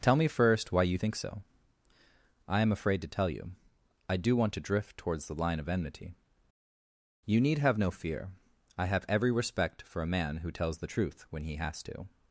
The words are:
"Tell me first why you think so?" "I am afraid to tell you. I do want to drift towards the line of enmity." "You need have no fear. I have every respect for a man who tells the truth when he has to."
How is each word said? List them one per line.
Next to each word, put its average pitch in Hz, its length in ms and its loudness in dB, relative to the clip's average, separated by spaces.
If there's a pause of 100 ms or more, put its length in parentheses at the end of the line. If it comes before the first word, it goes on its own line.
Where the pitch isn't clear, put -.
"Tell 127 140 6
me 156 120 2
first 117 440 4
why 90 120 4
you 90 140 2
think 107 200 -2
so?" - 280 -8 (1040)
"I 101 140 2
am 110 100 4
afraid 98 300 2
to 87 60 -8
tell 95 220 0
you. 71 240 -6 (560)
I 95 80 0
do 117 200 2
want 113 160 2
to 90 80 -6
drift 101 360 -2
towards 80 300 -4
the 76 80 -8
line 82 240 0
of 76 100 -6
enmity." 90 460 -4 (1080)
"You 110 160 4
need 147 180 2
have 139 180 4
no 98 140 2
fear. 85 400 -6 (460)
I 90 80 0
have 95 240 0
every 107 220 2
respect 113 520 -2
for - 180 -8
a 80 60 -2
man 82 300 -2
who 80 160 -6
tells 82 260 -2
the 82 80 -8
truth - 460 -4
when 78 140 -8
he 76 120 -6
has 78 280 -6
to." - 240 -12 (220)